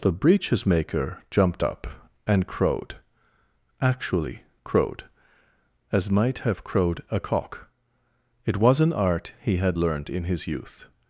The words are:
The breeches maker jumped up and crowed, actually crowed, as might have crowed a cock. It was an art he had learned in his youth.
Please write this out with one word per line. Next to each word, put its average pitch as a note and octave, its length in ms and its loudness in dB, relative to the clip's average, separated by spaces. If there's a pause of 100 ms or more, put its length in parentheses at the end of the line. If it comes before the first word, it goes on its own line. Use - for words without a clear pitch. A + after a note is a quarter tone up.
The G2 100 2
breeches C#3 540 2
maker D#2+ 640 0
jumped F#2 340 2
up - 280 -2 (360)
and G2 220 2
crowed, - 520 -2 (800)
actually F2+ 640 -2 (200)
crowed, - 420 -2 (840)
as F#2+ 180 0
might G#2+ 300 0
have - 240 -4
crowed F2 480 0
a G2+ 80 -2
cock. - 500 -6 (760)
It G2+ 120 -2
was B2 220 4
an D#3+ 140 4
art F#2 480 0
he G2 160 0
had F#2 200 0
learned E2 360 -2
in E2+ 140 -4
his E2+ 220 -2
youth. - 420 -8 (220)